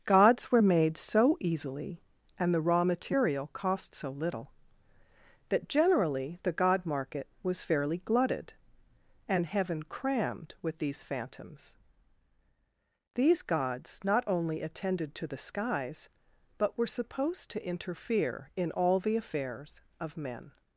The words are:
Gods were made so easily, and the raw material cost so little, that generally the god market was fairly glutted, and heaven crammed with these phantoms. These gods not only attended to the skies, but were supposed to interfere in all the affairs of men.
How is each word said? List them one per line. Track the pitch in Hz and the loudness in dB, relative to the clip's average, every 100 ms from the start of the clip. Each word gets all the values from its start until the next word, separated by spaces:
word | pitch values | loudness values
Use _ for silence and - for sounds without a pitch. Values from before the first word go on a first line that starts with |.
Gods | - 190 208 247 - | 6 8 8 6 4
were | 240 | 6
made | 202 170 160 160 | 6 6 4 0
so | - 214 247 - | 0 4 4 4
easily, | 175 160 139 139 - 170 _ _ _ - | 0 -2 -4 -8 -8 -12 _ _ _ -2
and | 175 | 2
the | 165 | 2
raw | 160 175 180 | 2 2 2
material | 175 - 277 208 139 143 | 0 0 2 2 0 -6
cost | - 190 190 - | -4 -2 -2 -6
so | - 139 | -10 -8
little, | 139 165 117 147 - - _ _ - - _ - _ _ | -4 -4 -4 -12 -20 -20 _ _ -20 -20 _ -20 _ _
that | 196 - | -2 0
generally | 285 339 330 165 135 135 175 | 2 4 4 2 0 -4 -4
the | 185 | -4
god | 165 185 185 170 | 2 2 2 0
market | 143 135 143 - _ | -4 -4 -8 -10 _
was | 185 180 | -4 -4
fairly | - 151 147 175 | 0 0 2 -4
glutted, | - 233 254 117 - - _ - _ _ _ _ - | 0 0 2 -2 -8 -20 _ -20 _ _ _ _ -2
and | 180 170 | -2 0
heaven | 208 185 160 | -2 -2 -4
crammed | - - 269 269 139 107 - - | -6 -6 -2 0 0 -4 -12 -6
with | 165 156 | -6 -2
these | 147 139 | -4 -4
phantoms. | - 131 120 - - 147 - - _ _ _ _ _ _ _ _ _ _ _ _ _ 233 | -6 -6 -6 -10 -16 -16 -18 -20 _ _ _ _ _ _ _ _ _ _ _ _ _ 0
These | 277 339 | 2 2
gods | - 160 131 127 - - | 0 -2 0 -4 -10 -6
not | 190 214 - | 0 0 2
only | 180 165 160 | 0 0 -4
attended | 156 - 190 185 151 - | -6 -6 -4 -2 -4 -6
to | 151 | -8
the | 131 | -8
skies, | - - 233 170 127 156 - _ _ _ _ _ | -8 -6 -4 -4 -4 -10 -16 _ _ _ _ _
but | 208 - | -2 0
were | 233 | -4
supposed | - 233 - 285 359 - | -2 -6 -4 -4 -4 -10
to | 214 - | -8 -6
interfere | 175 - 175 - 220 139 - - - | -6 -6 -10 -2 0 0 -4 -10 -4
in | 170 | -4
all | - 180 185 | 0 2 2
the | 214 220 | 0 -2
affairs | - 151 131 117 143 - _ _ | -2 -6 -4 -8 -12 -18 _ _
of | 160 160 | -10 -6
men. | 139 117 139 _ _ | -8 -8 -14 _ _